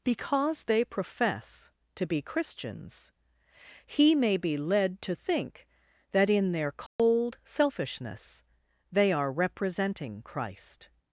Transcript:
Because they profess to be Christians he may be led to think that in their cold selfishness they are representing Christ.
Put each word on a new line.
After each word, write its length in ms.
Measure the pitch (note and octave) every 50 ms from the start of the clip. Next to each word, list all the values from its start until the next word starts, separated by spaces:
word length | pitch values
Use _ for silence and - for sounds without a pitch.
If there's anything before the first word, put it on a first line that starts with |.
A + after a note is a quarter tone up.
| _
Because 600 | B3 A#3 - - - C#4+ C4+ C#4 D#4 D#4+ - -
they 200 | - A3 A3 A#3+
profess 880 | _ - - F3+ - - - A#3+ G#3 A2 A2 - - - - - - _ _ _ _ _
to 120 | - F#3
be 140 | D#3 E3+ D3
Christians 880 | - - - D#4+ E4 - - - - A#2+ G2+ A2 - - - - - - _ _ _ _ _ _ _ _ _ - - - - - _
he 300 | - - - D4 D4+ D#4+
may 220 | D4 B3+ G#3+ G3
be 200 | F3+ E3+ E3 D3+
led 440 | D3 D3 D#3+ G3 G#3 G3 F#3+ F#3 -
to 120 | - -
think 560 | F3 - - - F4+ C4 C#3+ - _ - - _ _ _ _ _ _ _ _ _
that 180 | - F#3+ G3+ G3
in 240 | G#3 G3+ G3 F#3 F3
their 180 | D#3+ D3+ C#3+
cold 680 | - - - - _ - A#3 A3+ A#3 A#3 A#3+ A#3+ - _ _
selfishness 1000 | - - - D4 C#4+ - - D3 - - - B2+ A2 - - - - - - _ _ _ _ _ _ _ _ _ _
they 200 | - G3 G3+ G3
are 200 | F3 D3 C#3+ C#3
representing 920 | C3 D3+ F3+ F3+ _ - G3+ F#3+ F3 - G3 G3+ G3 - D3+ A#2+ G#2 G2+
Christ. 680 | A#2 - - D3 B2 G2+ F#2+ - - - - - - _ _ _ _ _